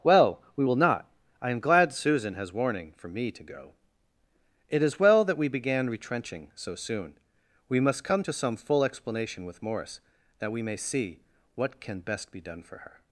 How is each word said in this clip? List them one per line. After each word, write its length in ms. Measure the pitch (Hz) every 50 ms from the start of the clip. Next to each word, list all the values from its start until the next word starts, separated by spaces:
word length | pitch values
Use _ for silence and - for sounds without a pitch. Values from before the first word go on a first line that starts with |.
| -
"Well, 380 | 160 185 190 143 101 85 - _ - _
we 100 | - 139
will 120 | 127 123
not. 340 | 131 165 170 117 82 - _ _ _ _ _ _ _
I 80 | 123 127
am 100 | 120 117
glad 320 | 107 139 170 175 180 151
Susan 420 | - - - 147 151 135 107 107 92
has 200 | 95 101 90 90
warning 400 | 110 123 127 110 92 82 78 78
for 120 | _ -
me 240 | 87 87 110 123 113
to 120 | - - 82
go. 280 | - - 69 67 85 _ _ _ _ _ _ _ _ _ _ _ _ _ _ _ _ _ _ _
It 140 | _ 151 151
is 180 | 151 151 - -
well 240 | 190 202 214 220 208
that 140 | 185 175
we 100 | 147 151
began 420 | 139 123 131 117 135 131 131 131 123
retrenching 640 | 117 107 - - 123 120 113 - 98 82 76 76 _
so 200 | - - - 87
soon. 420 | - - - 117 104 90 76 73 _ _ _ _ _ _ _ _ _ _
We 120 | _ 127 127
must 240 | 131 139 135 - -
come 200 | - 190 202
to 120 | 190 - 147
some 220 | - - 123 113
full 280 | - - - 147 143 139
explanation 640 | 127 - - _ 120 110 113 113 110 - 92 90
with 160 | 90 85 -
Morris, 380 | 110 110 113 98 - - - - _ _ _ _ _ _ _ _
that 120 | 110 107
we 100 | 110 117
may 140 | 113 110 107
see 440 | - - - - 135 117 92 80 - _ _ _ _ _ _ _
what 260 | - 127 135 - _
can 200 | - - 101 92
best 320 | 87 - 107 98 - _
be 80 | - 95
done 220 | 85 87 85 85
for 160 | 82 - -
her." 240 | - - - - - _ _